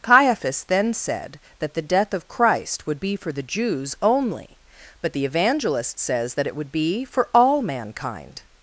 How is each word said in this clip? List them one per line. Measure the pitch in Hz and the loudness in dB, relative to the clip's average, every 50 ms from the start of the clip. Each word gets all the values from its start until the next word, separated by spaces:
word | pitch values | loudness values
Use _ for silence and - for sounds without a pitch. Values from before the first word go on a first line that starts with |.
Caiaphas | - 233 247 262 285 262 226 - - 131 143 - - | 4 6 6 8 8 6 2 2 -2 -4 -4 -4 -2
then | - 185 190 208 233 226 | 0 0 2 2 0 -2
said | - - - 120 92 - - - - _ - - _ | -2 -2 -4 -4 -4 -6 -12 -16 -20 _ -20 -8 _
that | 160 147 - | -6 -4 -4
the | 165 | -6
death | 156 147 180 185 214 - - | -2 2 2 2 2 2 -2
of | 180 - | -6 -6
Christ | _ - - 240 226 170 113 - - - - - | _ 0 4 4 4 4 2 -2 -6 -8 -6 -4
would | 156 151 139 | -6 -4 -4
be | 185 196 202 | -2 -4 -4
for | 190 - 175 | -4 -4 -6
the | 143 143 135 | -6 -6 -8
Jews | 123 - 202 240 233 170 131 135 135 - - | -6 -4 -2 -2 0 -2 -2 -4 -6 -6 0
only, | - 214 247 277 269 226 156 110 - - - _ _ - - - - - - _ | 2 2 2 2 0 -2 -4 -6 -10 -16 -20 _ _ -20 -20 -20 -20 -20 -14 _
but | - 156 - | -8 -4 -2
the | 139 139 | -2 -2
Evangelist | 135 135 165 180 226 277 311 254 185 143 120 110 - - - | 0 0 2 2 2 0 0 0 0 0 0 -2 -4 -6 -6
says | - - 131 120 117 123 - | -2 -2 0 0 -2 -2 -2
that | - 139 | -4 -4
it | 135 - | -4 -4
would | 147 151 139 | -6 -8 -4
be | - 160 156 160 185 233 262 | -2 -2 0 0 -2 -2 -6
for | - - 262 240 - - | -4 -2 -2 -2 4 4
all | 240 247 262 294 294 | 6 6 6 4 0
mankind. | 254 165 135 127 110 104 - - 147 127 110 85 69 65 - - - _ _ _ | 0 -2 -4 -6 -8 -10 -10 -8 -8 -8 -8 -8 -14 -16 -18 -20 -20 _ _ _